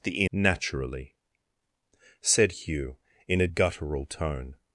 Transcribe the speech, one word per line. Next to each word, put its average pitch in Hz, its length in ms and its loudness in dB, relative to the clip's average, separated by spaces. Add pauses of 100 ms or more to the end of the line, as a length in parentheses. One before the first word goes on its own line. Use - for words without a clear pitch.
The 98 280 0
Naturally 69 840 0 (1040)
said 104 320 4
'Hugh,' 69 460 -6 (300)
in 92 100 4
a 92 140 4
guttural 76 540 0
tone. 67 480 -4 (200)